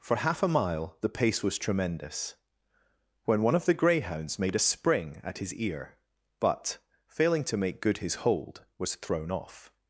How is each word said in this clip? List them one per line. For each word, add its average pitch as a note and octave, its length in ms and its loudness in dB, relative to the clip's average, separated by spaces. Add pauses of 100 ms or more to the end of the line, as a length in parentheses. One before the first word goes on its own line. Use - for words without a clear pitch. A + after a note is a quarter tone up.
For - 160 2
half E3 240 0
a F#3+ 60 2
mile F2 540 0
the G#2+ 80 0
pace - 340 2
was G2+ 140 0
tremendous, F2 760 -4 (880)
when G#2+ 180 4
one A#2 100 4
of E3+ 120 0
the F3+ 80 4
greyhounds G#2 640 0
made F#2+ 160 0
a G#2+ 40 2
spring F#2+ 680 0
at - 140 -6
his F#2 160 -6
ear, E2 440 -6 (400)
but, - 400 0 (300)
failing D#3+ 360 0
to A2 140 -2
make F#2+ 240 -2
good G#2+ 160 2
his E2+ 160 -4
hold, - 500 0 (140)
was F2+ 160 -4
thrown E2 380 -4
off. - 400 -10 (180)